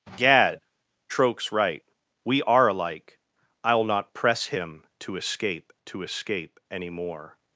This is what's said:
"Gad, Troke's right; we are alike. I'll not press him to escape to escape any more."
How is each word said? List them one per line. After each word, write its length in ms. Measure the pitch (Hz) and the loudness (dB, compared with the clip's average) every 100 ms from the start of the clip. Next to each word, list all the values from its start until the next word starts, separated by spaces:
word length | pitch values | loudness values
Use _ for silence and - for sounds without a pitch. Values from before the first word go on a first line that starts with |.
| - - | -18 0
"Gad, 440 | 127 135 95 82 _ _ _ _ _ | 6 8 6 0 _ _ _ _ _
Troke's 440 | - 127 110 - | 2 2 2 -4
right; 320 | 107 98 78 _ _ _ _ | 0 0 -2 _ _ _ _
we 180 | 117 139 | -2 -2
are 240 | - 123 120 | 4 4 4
alike. 520 | 95 85 80 _ _ _ _ _ _ | 2 -4 -8 _ _ _ _ _ _
I'll 200 | 113 117 | 0 0
not 300 | 110 101 - | 2 -2 -4
press 340 | - 120 117 - | 0 0 0 -4
him 360 | 95 82 78 _ _ | -6 -8 -14 _ _
to 160 | - | -10
escape 560 | 92 - - 107 82 _ _ | -8 -8 -4 -4 -4 _ _
to 160 | - 101 | -16 -12
escape 560 | 87 - - 98 80 _ _ | -10 -10 -6 -8 -8 _ _
any 200 | 95 87 | -10 -10
more." 480 | 87 87 80 76 _ _ | -8 -8 -10 -14 _ _